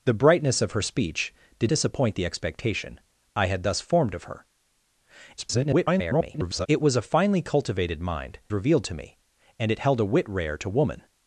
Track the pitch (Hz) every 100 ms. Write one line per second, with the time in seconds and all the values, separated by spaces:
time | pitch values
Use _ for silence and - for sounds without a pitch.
0 | - 107 139 175 143 - 110 110 - -
1 | 80 76 - _ _ _ 113 156 117 -
2 | 120 - 85 - 85 - 113 95 - 62
3 | _ _ _ 107 92 95 98 90 - 170
4 | 123 85 - - _ _ _ _ _ _
5 | _ - - - - 117 143 143 156 185
6 | 85 - - 147 87 - - 147 147 120
7 | - 156 208 190 - 151 - 98 87 80
8 | 90 78 65 - _ 104 113 160 - 78
9 | - _ _ _ _ - 110 107 139 127
10 | 101 151 110 95 80 76 101 110 131 58
11 | _ _